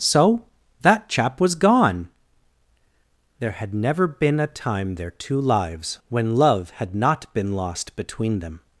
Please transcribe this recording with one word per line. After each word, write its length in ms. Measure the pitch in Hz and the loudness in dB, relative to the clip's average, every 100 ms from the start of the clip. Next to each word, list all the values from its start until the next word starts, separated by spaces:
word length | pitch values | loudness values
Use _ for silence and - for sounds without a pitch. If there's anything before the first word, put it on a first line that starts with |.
So 420 | - 147 180 233 - _ _ _ | 2 4 4 2 -4 _ _ _
that 280 | 175 214 - | 4 4 0
chap 300 | - 120 - | -2 -2 0
was 140 | 185 | 0
gone! 560 | 165 196 247 131 87 87 _ _ _ _ _ _ _ _ _ _ _ _ _ | 4 4 6 4 0 -8 _ _ _ _ _ _ _ _ _ _ _ _ _
There 140 | 117 | -6
had 200 | - 104 | -6 -6
never 360 | 104 120 156 180 | -2 -2 0 -2
been 320 | 143 147 151 | 0 0 0
a 80 | 151 | -2
time 480 | - 123 101 95 | -4 -4 -4 -4
their 160 | 87 85 | -6 -10
two 280 | _ - 139 | _ -4 -2
lives 600 | 135 107 85 82 80 - _ | 2 2 0 -8 -12 -14 _
when 260 | 120 113 | -2 0
love 360 | 117 151 104 87 - | 4 4 2 -4 -8
had 180 | 98 | -6
not 360 | 101 127 156 - | -2 -2 -2 -4
been 180 | 113 101 | -4 -2
lost 420 | 98 90 85 - | -4 -4 -6 -10
between 440 | - - - 110 104 | -12 -12 -6 -4 -4
them. 220 | 82 80 _ _ | -6 -14 _ _